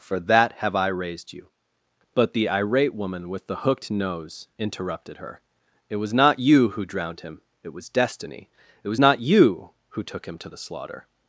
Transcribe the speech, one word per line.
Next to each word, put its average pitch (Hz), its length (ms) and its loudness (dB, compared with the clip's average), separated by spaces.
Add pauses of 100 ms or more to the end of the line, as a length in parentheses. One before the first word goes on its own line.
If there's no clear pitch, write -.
For 95 180 -4
that 110 340 4
have 98 220 -4
I 95 120 2
raised 90 440 -6
you!" - 180 -18 (640)
But 117 200 2
the 107 160 0
irate 104 460 0
woman 92 340 -6
with 95 180 -8
the 95 100 -6
hooked - 340 -2
nose 92 560 -4 (100)
interrupted 92 600 -8
her: - 240 -16 (480)
"It 107 80 -6
was 104 160 -4
not 135 260 4
you 127 300 6
who 101 160 -6
drowned 85 360 -6
him; 80 200 -14 (220)
it 90 60 -12
was 82 180 -14
Destiny. - 640 -4 (340)
It 101 60 -6
was 113 100 -2
not 139 220 6
you 135 520 4 (180)
who 110 140 -6
took - 220 -10
him 85 120 -12
to - 120 -14
the 80 80 -18
slaughter. - 480 -12 (220)